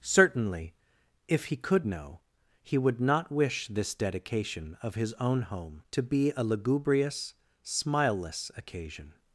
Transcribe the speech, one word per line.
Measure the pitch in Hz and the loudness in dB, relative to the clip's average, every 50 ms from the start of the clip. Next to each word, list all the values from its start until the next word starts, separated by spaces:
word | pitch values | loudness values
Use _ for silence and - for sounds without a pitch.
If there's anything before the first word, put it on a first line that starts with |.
Certainly, | - - - 196 190 175 - 123 113 101 90 82 80 82 _ _ _ _ _ _ _ _ _ _ _ | -4 6 8 8 8 8 6 0 -2 -2 -2 -4 -8 -10 _ _ _ _ _ _ _ _ _ _ _
if | - 165 147 - | 0 0 0 0
he | - 156 | -4 -6
could | 123 - - 190 196 151 | -6 0 2 2 2 2
know, | 107 92 78 73 71 73 - _ _ _ _ _ _ _ _ | 0 -4 -4 -8 -12 -14 -16 _ _ _ _ _ _ _ _
he | _ - 143 135 | _ -2 0 2
would | 127 131 120 113 | 4 2 2 2
not | 123 135 147 160 170 - | 2 2 2 2 0 -2
wish | 143 147 147 127 - - - - | 0 2 2 2 2 -4 -6 -4
this | 104 107 101 - - | -2 -2 -2 -2 -2
dedication | - 110 98 92 92 - - 117 110 104 - - 87 78 78 87 - | -2 -2 -2 -2 -4 -6 -2 -2 -2 -2 -2 -6 -8 -10 -10 -10 -8
of | - 113 - | -8 -6 -2
his | 110 113 110 113 | -2 -2 -2 -2
own | - 127 123 131 131 | -2 0 0 0 0
home | 113 - 104 90 85 78 76 78 - _ | -2 -4 -6 -8 -8 -10 -12 -16 -16 _
to | - - | -4 -4
be | 123 123 143 139 139 147 - | -2 0 2 2 2 2 2
a | 131 117 | 0 0
lugubrious, | 110 110 104 98 123 135 143 143 147 139 139 139 143 - - - - - _ _ _ _ _ _ | 0 0 0 2 0 0 2 4 2 2 4 2 0 -4 -8 -10 -12 -14 _ _ _ _ _ _
smileless | - - - - 151 147 147 147 123 104 95 87 80 - - - - - | -6 -6 -2 0 0 2 4 4 4 2 0 -2 -6 -8 -10 -10 -10 -12
occasion. | - - - - 90 82 78 - - 76 73 73 _ _ _ | -14 -12 -10 -10 -8 -8 -8 -10 -12 -16 -16 -20 _ _ _